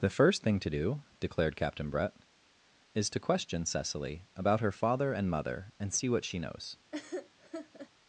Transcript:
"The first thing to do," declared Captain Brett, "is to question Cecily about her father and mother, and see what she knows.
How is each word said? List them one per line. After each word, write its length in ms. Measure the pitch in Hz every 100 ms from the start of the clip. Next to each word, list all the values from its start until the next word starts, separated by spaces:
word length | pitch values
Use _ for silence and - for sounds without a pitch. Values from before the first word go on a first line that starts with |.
"The 80 | 98
first 320 | - 147 -
thing 180 | 113 101
to 80 | 90
do," 340 | 73 87 147 - -
declared 360 | - - 80
Captain 360 | 71 76 - 76
Brett, 260 | 71 98 - _ _ _ _ _ _ _
"is 120 | 110 104
to 80 | 98
question 480 | - 175 - 85 82
Cecily 580 | 76 - 76 69 80 -
about 240 | - 92 110
her 120 | 110
father 420 | - 110 127 139
and 180 | 101 98
mother, 440 | 80 64 62 95 _
and 140 | 98
see 160 | - 127
what 160 | 120
she 140 | - 92
knows. 400 | 73 50 - - _ 294 - 349 - _ - 330 311 - 285 _